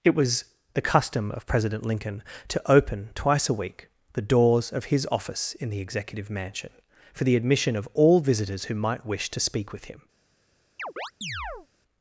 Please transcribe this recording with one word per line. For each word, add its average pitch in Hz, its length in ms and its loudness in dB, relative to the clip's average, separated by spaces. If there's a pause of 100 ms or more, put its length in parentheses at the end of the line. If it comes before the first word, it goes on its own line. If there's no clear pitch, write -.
It 165 120 4
was 131 300 0 (280)
the 143 80 -2
custom 113 520 0
of - 140 -10
President 110 400 -2
Lincoln 107 380 -4 (240)
to - 240 0
open, 110 420 4
twice 143 360 0
a 127 40 2
week, 98 360 -6 (240)
the 123 80 -4
doors 120 500 4
of 127 140 -6
his 135 260 0
office - 440 -6
in 127 120 -8
the 101 120 -6
Executive 101 500 -8
Mansion 98 420 -8 (400)
for - 120 -4
the 127 120 4
admission 123 400 2
of 104 180 -4
all 165 260 8
visitors 104 460 0
who 113 100 -6
might 110 300 -2
wish 104 260 -4
to - 100 -6
speak - 320 -4
with - 140 -14
him. - 160 -16 (2000)